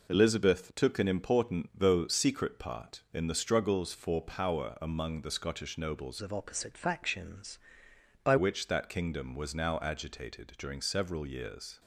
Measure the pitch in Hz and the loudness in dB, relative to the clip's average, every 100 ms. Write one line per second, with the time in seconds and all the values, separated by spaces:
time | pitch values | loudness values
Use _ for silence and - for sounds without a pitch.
0 | - 87 110 107 98 87 - - 135 - | 2 6 6 8 4 4 -2 2 2 4
1 | 98 92 - 123 113 87 - - 98 90 | 2 2 2 2 2 -4 -4 4 6 6
2 | 82 - 139 131 - - - 58 - - | 4 2 2 2 -4 -4 -10 -8 -12 -18
3 | _ - 80 82 - 113 101 95 85 - | _ -2 -2 -2 2 2 4 0 0 -6
4 | - 82 - - 92 80 58 - 80 80 | 0 0 -2 -2 0 0 -2 -6 -4 -2
5 | 80 80 73 - 85 - 71 - 80 76 | -2 -4 -6 -4 -4 -6 -8 -4 -4 -4
6 | 65 - 98 101 - - - - 175 170 | -6 -8 -6 -6 -6 -8 -8 -4 -4 -2
7 | - 95 87 92 - - - - - - | -4 -6 -8 -14 -16 -18 -20 -20 -20 -20
8 | _ _ - 135 95 - - 85 - 92 | _ _ 4 6 4 0 -2 -2 0 -4
9 | 85 76 65 64 73 78 82 80 76 76 | -2 -4 -6 -6 -6 -2 0 0 -2 -6
10 | 76 - 60 - - - 69 69 - 98 | -10 -10 -12 -12 -16 -10 -8 -6 -2 -2
11 | 90 82 71 64 57 - - - | -2 -4 -4 -6 -8 -10 -14 -16